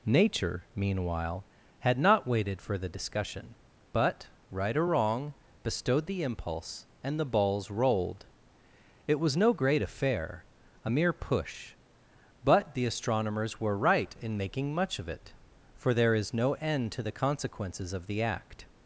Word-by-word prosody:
Nature, 100 - +3
meanwhile, 90 -2 -2 0.3
had 125 +1 +2
not 205 0 +6
waited 105 -6 0
for 100 - -3
the 95 -1 -6
discussion, - - -5 0.4
but, - - +1 0.2
right 95 +4 -2
or 160 +3 +3
wrong, 140 -3 +1 0.3
bestowed 130 +6 0
the 190 -3 -3
impulse, 85 - -6 0.2
and 145 +4 -3
the 155 - +1
balls 100 -5 +1
rolled. 100 -4 0 0.8
It 150 -1 +4
was 160 -2 +2
no 225 +5 +6
great 145 - +3
affair, 135 -4 -2 0.4
a 110 - -1
mere 165 +8 +3
push, - - -4 0.7
but - - +5
the 125 - 0
astronomers 110 -2 -1
were 105 -2 0
right - - +3
in 110 -2 -4
making 135 +9 -3
much 190 +2 0
of 85 - -9
it, 80 - -10 0.5
for 125 - +2
there 115 -1 +5
is 105 -3 -1
no 125 +4 +2
end 150 -8 -2
to 125 - -5
the 110 - -5
consequences 105 -9 -3
of 90 -1 -7
the 105 +1 -3
act. 115 -1 -4
115 Hz, 155 wpm, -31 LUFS, 100-140 Hz, 0.8 s, not